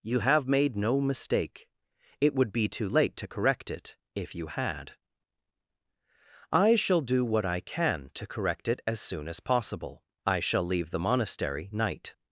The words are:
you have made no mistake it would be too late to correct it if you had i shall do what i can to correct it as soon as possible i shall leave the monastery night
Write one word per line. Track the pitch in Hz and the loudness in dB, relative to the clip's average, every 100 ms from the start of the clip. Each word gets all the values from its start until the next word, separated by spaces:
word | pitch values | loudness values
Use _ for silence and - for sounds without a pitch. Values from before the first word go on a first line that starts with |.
you | 110 120 | 0 0
have | 110 151 127 | 4 2 4
made | 139 143 | 2 2
no | 101 104 139 | 2 2 2
mistake | 139 135 - 113 82 - _ _ _ _ _ _ | 0 -2 0 0 -2 -10 _ _ _ _ _ _
it | 147 | 2
would | 131 123 | 4 0
be | 117 107 | 2 -2
too | - 101 | 0 0
late | 131 131 - | 2 0 -2
to | 95 | -8
correct | - 113 131 - | -2 0 0 -6
it | 82 - - _ - | -10 -10 -20 _ -8
if | 87 | -8
you | 85 78 | -8 -8
had | - 123 73 71 - _ _ _ _ _ _ _ _ _ _ _ _ _ - - | -4 -6 -6 -12 -20 _ _ _ _ _ _ _ _ _ _ _ _ _ -20 0
i | 165 208 226 | 4 6 4
shall | - 175 | 4 2
do | 123 127 120 | 4 2 4
what | 110 95 | 2 2
i | 90 | -2
can | - - 165 80 65 | -4 -2 -2 -2 -6
to | - 107 | -12 -8
correct | - 95 85 - | -2 -2 0 -2
it | 120 - | -2 -2
as | 113 | -4
soon | - 82 78 | -6 -6 -6
as | 85 | -8
possible | - 123 - 90 76 - _ _ - | 0 0 0 -8 -8 -12 _ _ 0
i | 92 | 0
shall | - 107 | 0 0
leave | 87 92 80 | 2 0 -2
the | 82 | -2
monastery | 92 127 110 - 73 71 98 | 0 0 0 -2 -4 -4 -6
night | 107 110 73 - _ _ | -4 -4 -4 -12 _ _